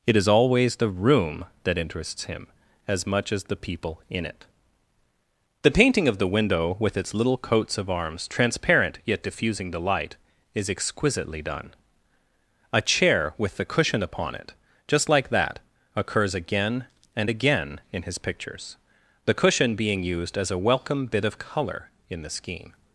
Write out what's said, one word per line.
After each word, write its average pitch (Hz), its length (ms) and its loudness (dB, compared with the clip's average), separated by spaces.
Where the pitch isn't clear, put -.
It 110 80 4
is 101 120 4
always 123 500 4
the 113 120 0
room 92 560 2
that 87 140 0
interests 80 460 -6
him, - 240 -12
as 98 180 -2
much 101 260 0
as 101 140 -4
the 101 100 -4
people 85 540 -8
in 87 160 -4
it. - 200 -12
The 127 100 6
painting 214 360 6
of 107 100 2
the 95 160 2
window 95 460 2
with 107 180 0
its 92 160 -4
little 123 240 2
coats - 400 0
of 95 120 -6
arms, 85 380 -4
transparent 120 800 2
yet 104 160 0
diffusing 101 480 -4
the 85 100 -6
light, 87 360 -2
is 104 160 -2
exquisitely 90 720 -4
done. 76 320 -8
A 113 80 4
chair 95 560 2
with 104 200 -2
the 98 80 -2
cushion - 360 0
upon 85 320 -4
it, - 200 -14
just 147 200 2
like 147 220 4
that, 98 300 0
occurs 104 380 0
again 104 520 -2
and 107 140 0
again 110 540 0
in 90 120 -6
his - 160 -8
pictures, - 580 -10
the 117 80 2
cushion 139 420 2
being 101 280 0
used 87 340 -2
as 95 120 -2
a 95 80 -2
welcome 131 500 0
bit 107 180 0
of 107 160 -4
colour - 520 -6
in 85 120 -8
the 76 80 -12
scheme. 82 460 -12